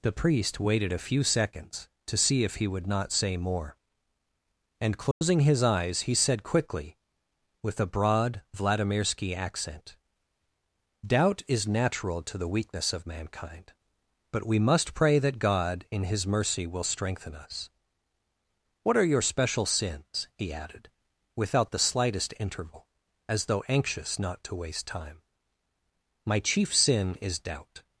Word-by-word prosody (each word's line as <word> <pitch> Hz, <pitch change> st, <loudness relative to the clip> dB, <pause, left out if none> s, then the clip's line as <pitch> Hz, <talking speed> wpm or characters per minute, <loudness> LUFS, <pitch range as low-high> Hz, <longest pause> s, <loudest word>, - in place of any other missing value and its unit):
The -, -, +1 dB
priest 150 Hz, -, +1 dB
waited 105 Hz, -2 st, +1 dB
a 90 Hz, -, -5 dB
few 135 Hz, +2 st, +1 dB
seconds 105 Hz, -7 st, 0 dB, 0.2 s
to -, -, -3 dB
see 135 Hz, -3 st, +5 dB
if 100 Hz, -3 st, -2 dB
he 110 Hz, -, -1 dB
would 95 Hz, -1 st, -6 dB
not 100 Hz, 0 st, -2 dB
say 95 Hz, -4 st, +1 dB
more, 90 Hz, -4 st, -5 dB, 1.0 s
and 110 Hz, -3 st, -1 dB
closing 165 Hz, +4 st, +1 dB
his 145 Hz, -3 st, +5 dB
eyes 90 Hz, -7 st, +2 dB
he 125 Hz, +6 st, -1 dB
said 120 Hz, -1 st, +4 dB
quickly, 150 Hz, -, -2 dB, 0.6 s
with -, -, -5 dB
a -, -, +2 dB
broad, 105 Hz, +3 st, +1 dB, 0.2 s
Vladimirsky 100 Hz, -2 st, 0 dB
accent: 95 Hz, -1 st, -7 dB, 1.1 s
"Doubt 175 Hz, -, +3 dB
is 120 Hz, -7 st, 0 dB
natural 105 Hz, -6 st, -1 dB
to 100 Hz, -, -8 dB
the 85 Hz, -, -4 dB
weakness 100 Hz, -1 st, -1 dB
of 85 Hz, -2 st, -8 dB
mankind, 85 Hz, +1 st, -13 dB, 0.6 s
but -, -, -3 dB
we 110 Hz, -1 st, +1 dB
must 135 Hz, +11 st, +3 dB
pray 150 Hz, -2 st, +5 dB
that 135 Hz, -6 st, -1 dB
God 90 Hz, -2 st, 0 dB
in 100 Hz, -3 st, -3 dB
His 100 Hz, 0 st, -1 dB
mercy 100 Hz, -2 st, 0 dB
will 85 Hz, +1 st, -6 dB
strengthen 95 Hz, -5 st, -3 dB
us. 75 Hz, 0 st, -10 dB, 1.1 s
What -, -, +3 dB
are -, -, +6 dB
your -, -, +3 dB
special -, -, +1 dB
sins?" 75 Hz, -1 st, -1 dB
he -, -, -6 dB
added, -, -, -12 dB, 0.5 s
without -, -, +1 dB
the -, -, +3 dB
slightest 120 Hz, -6 st, +1 dB
interval, 95 Hz, -5 st, -9 dB, 0.4 s
as 110 Hz, -3 st, 0 dB
though 100 Hz, -3 st, -1 dB
anxious 135 Hz, +1 st, 0 dB
not 100 Hz, -2 st, -6 dB
to 100 Hz, -, -7 dB
waste 85 Hz, -3 st, -7 dB
time. 80 Hz, -1 st, -10 dB, 1.0 s
"My 105 Hz, -1 st, +1 dB
chief 195 Hz, -, +1 dB
sin 100 Hz, -10 st, +5 dB
is 95 Hz, -4 st, -3 dB
doubt -, -, -12 dB
100 Hz, 150 wpm, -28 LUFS, 90-115 Hz, 1.1 s, are